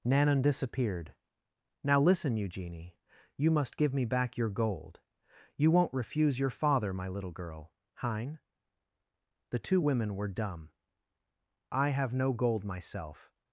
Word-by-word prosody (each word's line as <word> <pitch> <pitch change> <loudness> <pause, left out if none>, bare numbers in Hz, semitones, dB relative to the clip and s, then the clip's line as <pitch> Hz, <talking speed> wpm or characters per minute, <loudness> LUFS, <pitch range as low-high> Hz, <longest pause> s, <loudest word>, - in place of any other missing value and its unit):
Nanon 140 +2 +4
disappeared. 125 - 0 0.7
"Now 140 0 +5
listen, 155 -7 +4
Eugenie; 90 -4 -7 0.4
you 155 +4 +3
must 150 -5 +1
give 150 -3 +2
me 135 -2 +1
back 125 0 -1
your 115 -2 +1
gold. 105 -4 -3 0.6
You 155 +2 +5
won't 180 -2 +4
refuse 135 +2 +1
your 135 0 +2
father, 130 -8 +1
my 95 0 -5
little 95 -1 -6
girl, 80 -2 -11 0.2
hein?" 120 +6 -4 1.1
The 120 - -1
two 185 - +2
women 125 - +1
were 105 +1 -3
dumb. 95 -6 -6 1.0
"I 140 +2 +2
have 135 -3 -1
no 130 +1 +1
gold 115 -3 0
myself. 90 -6 -8
120 Hz, 140 wpm, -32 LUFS, 95-140 Hz, 1.1 s, Now